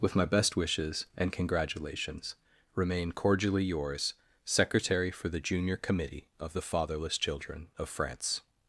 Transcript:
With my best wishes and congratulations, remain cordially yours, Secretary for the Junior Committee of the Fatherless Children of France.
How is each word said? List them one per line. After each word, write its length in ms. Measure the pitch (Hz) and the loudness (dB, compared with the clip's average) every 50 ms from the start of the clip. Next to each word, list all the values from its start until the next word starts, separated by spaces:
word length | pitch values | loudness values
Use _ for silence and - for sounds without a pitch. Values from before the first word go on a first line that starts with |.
With 140 | 104 95 - | 2 2 4
my 100 | 98 90 | 2 2
best 320 | 82 101 104 101 - - | 4 4 4 4 4 2
wishes 480 | 95 82 78 - - 80 78 80 - - _ _ | 0 0 0 0 -2 -2 -2 -4 -6 -8 _ _
and 160 | - 90 90 | -2 -2 -2
congratulations, 1040 | - - 90 87 92 85 80 76 - - 78 71 - - - - 73 - - - - _ _ _ _ _ _ _ _ | 0 -2 -2 0 2 0 0 -2 -4 -8 -8 -8 -6 -6 -6 -6 -8 -10 -10 -12 -12 _ _ _ _ _ _ _ _
remain 380 | 95 92 90 90 90 87 85 | 0 0 2 0 0 -2 -2
cordially 540 | - - - 101 101 95 101 101 95 98 95 | -4 2 4 4 6 6 4 2 2 2 2
yours, 480 | 92 87 78 71 71 71 73 - - - _ _ _ _ _ _ | 2 0 -2 -2 -4 -4 -4 -4 -4 -6 _ _ _ _ _ _
Secretary 680 | - - - 95 - - 113 - - 95 90 90 92 | 0 4 4 4 6 4 2 4 4 2 2 2 0
for 160 | - - - | -2 -4 -4
the 140 | 87 85 82 | -4 -4 -2
Junior 340 | 78 - 95 90 90 92 92 | -2 0 0 2 2 0 0
Committee 540 | - - - 101 90 78 67 69 76 - _ _ _ | -2 0 0 0 0 0 -4 -8 -12 -14 _ _ _
of 140 | 78 80 - | -10 -6 -6
the 80 | - | -6
Fatherless 560 | - - - 85 80 78 80 76 80 78 - | -4 0 0 0 2 0 -2 -4 -2 -4 -2
Children 500 | - - - 76 71 - - 73 78 80 - _ | -2 -2 -2 -2 -4 -6 -10 -10 -12 -12 -12 _
of 120 | - 80 - | -8 -8 -8
France. 520 | - - 76 65 64 - - - - - _ _ _ _ _ | -2 -4 -4 -4 -4 -8 -6 -6 -6 -6 _ _ _ _ _